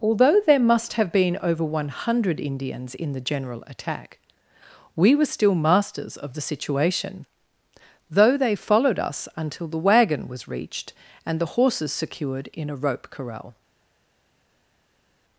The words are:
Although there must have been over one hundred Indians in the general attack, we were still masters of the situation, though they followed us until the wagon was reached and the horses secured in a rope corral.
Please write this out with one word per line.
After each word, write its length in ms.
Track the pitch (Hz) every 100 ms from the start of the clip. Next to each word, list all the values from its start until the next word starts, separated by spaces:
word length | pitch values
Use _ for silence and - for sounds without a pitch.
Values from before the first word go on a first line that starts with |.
Although 400 | 214 214 254 415 403
there 120 | 277
must 340 | 233 233 -
have 180 | - 190
been 260 | 196 180 175
over 200 | 180 165
one 260 | 156 156 147
hundred 500 | - - 240 202 156
Indians 560 | 139 135 135 123 127
in 180 | - 151
the 80 | 135
general 420 | 127 143 131 120 -
attack, 500 | - - 143 - - _ _ _ _ - - _
we 180 | - 196
were 140 | 285 302
still 260 | - 202
masters 640 | 180 156 190 - - - -
of 160 | 139
the 80 | 135
situation, 840 | - 139 - 139 165 - - - 139 _ _ _ _ _ _ _ _
though 260 | 156 220
they 200 | 269 247
followed 420 | 208 - 214 269 185
us 300 | - - -
until 320 | - 156 - 160
the 100 | 160
wagon 500 | 180 226 208 147 127
was 200 | 123 -
reached 460 | 123 - - - _ - -
and 160 | - 160
the 140 | 165
horses 400 | - 254 - 151
secured 560 | - 156 - 139 131 135
in 160 | - 147
a 80 |
rope 360 | 139 139 120 -
corral. 440 | - 123 110 110 113 _ _ _ _ _ _ _ _ _ _ _ _ _ _ _ _ _